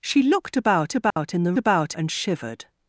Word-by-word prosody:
She 280 Hz, -1 st, +3 dB
looked 345 Hz, +1 st, +1 dB
about 195 Hz, -, +1 dB
about 185 Hz, -9 st, -1 dB
in 175 Hz, -1 st, 0 dB
the 175 Hz, +1 st, +1 dB
about 190 Hz, -11 st, +1 dB
and 160 Hz, -1 st, -3 dB
shivered. 145 Hz, -, -5 dB
180 Hz, 185 wpm, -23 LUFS, 160-235 Hz, -, She